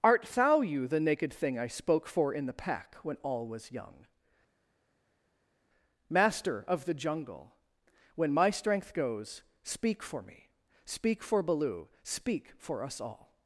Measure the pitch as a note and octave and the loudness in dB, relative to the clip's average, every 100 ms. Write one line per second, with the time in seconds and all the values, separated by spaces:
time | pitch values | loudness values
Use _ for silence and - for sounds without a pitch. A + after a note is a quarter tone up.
0 | A3+ A#3 - B3 C4+ D4+ G#3+ C#3+ B2+ D#3 | 6 6 2 2 4 4 4 -2 0 2
1 | D#3 D3+ D3+ - D3 B2 A#2+ - - D#3+ | 2 2 -2 -2 -4 -2 -6 -4 2 2
2 | - - C#3 C#3 C3 - F#3 A2 - - | 2 0 0 0 -6 -6 -6 -6 -8 -10
3 | D#3 - C#3 B2 A#2 A2+ - B2 - - | -8 -6 -4 -4 -6 -10 -10 -12 -12 -18
4 | - _ _ _ _ _ _ _ _ _ | -20 _ _ _ _ _ _ _ _ _
5 | _ _ _ _ _ _ _ _ _ _ | _ _ _ _ _ _ _ _ _ _
6 | _ F3 G#3+ - F#3+ A2 G#2 F3 D3+ D3+ | _ 4 4 2 -4 -4 -2 -2 -2 -2
7 | D#3 D#3 C#3 D2+ C#2+ _ _ _ _ _ | -2 -4 -6 -12 -16 _ _ _ _ _
8 | _ - D#3 D3 F#3+ G3 G#3+ G3+ - - | _ 0 2 6 4 4 0 0 -2 -4
9 | C3 G#2+ G#2+ - _ _ - - A3+ G#3+ | -2 -4 -8 -14 _ _ -12 -2 0 -2
10 | - C3+ F#2+ - _ _ _ _ - - | -6 -10 -10 -20 _ _ _ _ -14 -2
11 | A3+ A3 - G#3 F3 D#3 D3 F2 D2 _ | 0 -2 0 0 2 2 0 -2 -10 _
12 | - - - F#3+ - - - B2+ C3 - | -10 -6 -2 -4 -6 -18 -8 -6 -6 -8
13 | A2 G#2 - _ | -10 -10 -20 _